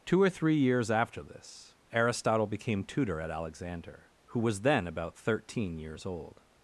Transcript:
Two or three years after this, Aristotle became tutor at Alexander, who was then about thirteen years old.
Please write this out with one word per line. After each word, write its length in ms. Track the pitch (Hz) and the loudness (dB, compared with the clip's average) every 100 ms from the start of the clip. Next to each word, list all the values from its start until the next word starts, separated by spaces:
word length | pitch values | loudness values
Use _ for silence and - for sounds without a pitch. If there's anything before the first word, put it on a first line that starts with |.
Two 160 | - 175 | 4 4
or 80 | 196 | 4
three 260 | - 160 | 4 2
years 340 | 156 127 123 110 | 4 6 4 2
after 340 | 110 117 - | 2 0 -4
this, 520 | 71 - - - - _ _ | -14 -16 -18 -20 -20 _ _
Aristotle 560 | 117 117 117 - 110 104 | 2 2 2 2 2 2
became 360 | 107 - 101 | -2 -2 -2
tutor 380 | 95 - 120 78 | -2 -2 0 -2
at 100 | 80 | -4
Alexander, 840 | 80 80 78 87 85 - 71 - _ _ | -6 -6 -8 -10 -8 -10 -20 -20 _ _
who 140 | 123 | 0
was 220 | 113 98 | 0 2
then 260 | 123 139 87 | 2 2 0
about 300 | 80 85 - | -4 -6 -4
thirteen 600 | - 110 - 131 95 80 | -2 -2 -4 -6 -4 -6
years 280 | 78 78 98 | -10 -10 -8
old. 360 | 85 69 - _ _ | -8 -10 -16 _ _